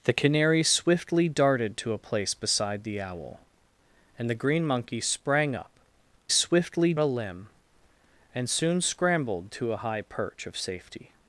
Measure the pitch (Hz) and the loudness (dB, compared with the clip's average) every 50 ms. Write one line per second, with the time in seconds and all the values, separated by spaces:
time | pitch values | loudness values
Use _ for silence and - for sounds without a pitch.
0 | _ - 117 - - 143 147 151 151 156 160 160 160 - - - - 170 175 170 | _ 2 2 4 4 4 4 4 4 4 4 4 4 2 2 2 4 2 2 2
1 | - - 175 170 170 170 143 - 139 139 135 123 117 104 107 - - 120 107 101 | 2 0 2 2 2 2 2 4 4 4 4 2 0 -2 -4 -6 -4 -4 -4 -4
2 | - - - 107 98 - - - - - - - 107 101 104 101 107 110 104 101 | -4 -4 -2 -2 -2 -2 -4 -4 -2 -2 0 0 -2 -2 -4 -6 -6 -6 -6 -6
3 | 98 92 90 85 73 60 - - - _ _ _ _ _ _ _ _ _ _ _ | -6 -6 -8 -10 -10 -12 -14 -18 -20 _ _ _ _ _ _ _ _ _ _ _
4 | _ _ _ - 120 117 117 110 - 135 151 165 165 151 131 123 110 - 120 113 | _ _ _ -6 -4 -4 -4 -2 0 0 2 2 2 0 0 -2 -2 -4 -6 -4
5 | - - - - _ 143 139 147 151 147 127 95 - - _ _ _ _ _ _ | -2 -4 -4 -4 _ 0 2 2 2 0 -2 -6 -8 -12 _ _ _ _ _ _
6 | _ _ _ _ _ - - - - - 170 175 170 - - 170 170 175 170 151 | _ _ _ _ _ 0 0 0 2 4 4 2 2 2 0 0 2 2 2 2
7 | 151 147 127 120 110 98 90 90 101 - _ _ _ _ _ _ _ _ _ _ | 0 0 0 -2 -4 -6 -8 -12 -14 -18 _ _ _ _ _ _ _ _ _ _
8 | _ _ _ _ _ _ - 123 127 117 - - 160 165 175 180 170 - - - | _ _ _ _ _ _ -4 -4 -2 -2 -2 0 2 2 2 2 0 -2 0 0
9 | 175 180 175 165 139 117 98 85 90 104 - - 123 117 110 - 117 113 110 107 | 2 2 2 2 0 -2 -4 -4 -6 -10 -8 -4 -2 -2 -2 -2 -2 -4 -4 -4
10 | 101 _ - - 104 - - - - 90 - - - - 92 90 - - - - | -6 _ -6 -6 -6 -6 -6 -12 -14 -10 -8 -8 -6 -6 -8 -8 -10 -14 -16 -16
11 | - - _ _ _ | -16 -18 _ _ _